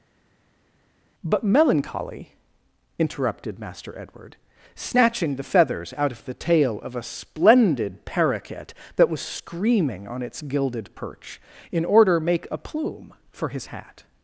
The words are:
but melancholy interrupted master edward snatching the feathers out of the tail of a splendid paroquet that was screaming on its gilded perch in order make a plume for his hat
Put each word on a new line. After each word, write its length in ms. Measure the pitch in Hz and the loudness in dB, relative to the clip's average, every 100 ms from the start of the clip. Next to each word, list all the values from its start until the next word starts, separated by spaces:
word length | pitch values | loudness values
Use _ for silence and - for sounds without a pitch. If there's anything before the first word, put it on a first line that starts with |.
| _ _ _ _ _ _ _ _ _ _ _ _ | _ _ _ _ _ _ _ _ _ _ _ _
but 200 | 156 202 | 0 0
melancholy 880 | 208 240 320 160 - 95 85 113 - _ _ _ _ _ _ - | 4 4 6 4 0 -6 -6 -10 -14 _ _ _ _ _ _ -2
interrupted 600 | 156 - 123 98 113 95 | -2 0 -2 -2 -8 -8
master 380 | 104 90 - - | -10 -12 -14 -12
edward 400 | 95 - - - _ _ - | -14 -16 -20 -20 _ _ -20
snatching 600 | - - 247 233 - 151 | -10 -2 2 2 2 -4
the 80 | 131 | -4
feathers 500 | 135 190 147 92 87 - | 2 4 4 0 -6 -2
out 140 | 147 | -2
of 140 | 120 | -2
the 80 | - | -12
tail 460 | 123 - 170 131 107 | -8 0 2 2 0
of 140 | 131 | -6
a 80 | 123 | -8
splendid 1000 | - - - - 185 247 208 127 101 92 | -8 -12 -12 4 6 8 6 2 -2 -4
paroquet 600 | - 180 160 107 - 87 80 - - | -8 0 0 0 -6 -12 -12 -18 -10
that 140 | - 165 | 2 2
was 120 | 160 | 2
screaming 840 | - - - 170 214 233 147 95 101 | -6 -10 -10 -2 2 2 2 -2 -8
on 160 | 127 | -8
its 180 | 123 - | -8 -8
gilded 540 | 147 139 135 117 101 | -4 -2 0 -2 -8
perch 480 | - 101 - - - - - - | -10 -10 -10 -18 -20 -20 -20 -6
in 140 | 170 | -2
order 340 | 165 214 196 170 | 4 6 6 4
make 280 | 160 175 - | 2 -2 -2
a 80 | - | -10
plume 560 | - 302 254 - - - _ | -8 -6 -6 -8 -16 -20 _
for 180 | - 143 | -8 -6
his 180 | 135 - | -6 -8
hat 380 | 98 - - _ _ | -12 -14 -20 _ _